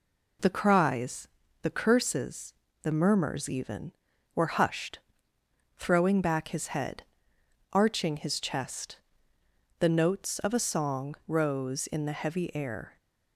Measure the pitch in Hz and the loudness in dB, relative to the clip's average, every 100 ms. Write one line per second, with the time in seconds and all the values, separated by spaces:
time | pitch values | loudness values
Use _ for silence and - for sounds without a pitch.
0 | _ _ _ _ 190 - 208 196 151 127 | _ _ _ _ 0 2 4 6 4 0
1 | 123 - - _ _ _ 156 - - 247 | -6 -10 -16 _ _ _ -6 0 4 4
2 | - 139 120 - - _ _ _ 156 156 | 2 -4 -4 -10 -16 _ _ _ -2 2
3 | 180 214 156 - 143 135 - 104 - _ | 4 4 2 -4 -6 -6 -6 -10 -10 _
4 | _ _ _ - 160 - 180 - - - | _ _ _ -2 -2 2 0 0 -12 -14
5 | _ _ _ _ _ _ _ _ - 175 | _ _ _ _ _ _ _ _ 2 4
6 | 185 202 170 160 - 156 - 156 127 - | 4 2 2 -2 -4 -8 -4 -4 -4 -6
7 | - _ _ _ _ _ _ 196 220 - | -16 _ _ _ _ _ _ 4 4 2
8 | 170 147 151 - - 139 120 - - - | -2 -2 -4 -4 -4 -4 -4 -8 -12 -16
9 | _ _ _ _ _ _ _ _ 170 165 | _ _ _ _ _ _ _ _ 2 4
10 | 165 196 - - 202 240 - 170 147 135 | 4 2 -6 -4 -2 0 0 0 0 -2
11 | 139 147 - 160 151 135 131 135 - 160 | -6 -12 -2 0 2 0 -4 -4 -4 -4
12 | 147 151 156 175 175 151 135 110 - _ | -4 -4 -4 -4 -4 -4 -6 -8 -10 _
13 | _ _ _ | _ _ _